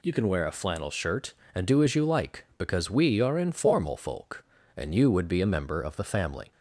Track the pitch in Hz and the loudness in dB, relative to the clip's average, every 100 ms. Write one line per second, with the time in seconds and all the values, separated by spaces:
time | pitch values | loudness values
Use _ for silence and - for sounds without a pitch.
0 | 175 151 107 92 78 - 95 82 71 - | 0 0 2 2 0 -2 -4 -4 -6 -4
1 | 85 113 - - - - 92 139 147 151 | -4 -4 -6 -16 -10 -4 2 4 4 2
2 | 151 160 - - - _ 90 90 85 113 | 2 0 -2 -12 -20 _ -2 -2 0 2
3 | 165 104 127 160 180 - 214 208 - - | 4 4 2 0 -2 0 2 2 0 -6
4 | - - - - _ _ _ - 71 90 | -8 -10 -12 -16 _ _ _ -10 -2 4
5 | 135 90 85 90 98 80 71 80 73 - | 4 4 2 0 2 0 -2 -4 -4 -6
6 | - 107 82 60 50 _ | -4 -2 -2 -6 -14 _